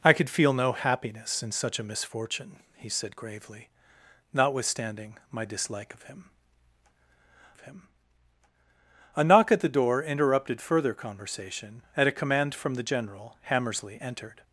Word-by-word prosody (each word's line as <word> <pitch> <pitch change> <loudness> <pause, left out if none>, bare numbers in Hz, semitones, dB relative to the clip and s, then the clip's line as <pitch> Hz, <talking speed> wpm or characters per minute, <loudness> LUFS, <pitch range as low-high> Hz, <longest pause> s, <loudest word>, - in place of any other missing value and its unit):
"I 160 - +11
could 135 - 0
feel 145 -5 +5
no 130 0 +2
happiness 120 -5 -2
in 115 - -8
such - - -1
a 115 -2 -9
misfortune," 110 +1 -6
he - - -15
said - - -3
gravely, 110 0 -14 0.6
"notwithstanding 110 -5 0
my 110 -1 -6
dislike 105 -1 -6
of - - -23
him - - -20 1.2
of - - -27
him." - - -21 1.3
A 150 - +3
knock 205 +7 +9
at 220 - +6
the 170 - +2
door 125 -3 +2
interrupted 135 -4 +1
further 165 -4 +1
conversation 105 +1 -10 0.2
at 140 0 +6
a - - -1
command 140 0 +1
from 135 -4 -4
the 125 - -4
General, 115 -3 -5
Hammersley 115 -5 -2
entered. 125 -2 -11
125 Hz, 145 wpm, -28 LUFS, 110-140 Hz, 1.3 s, I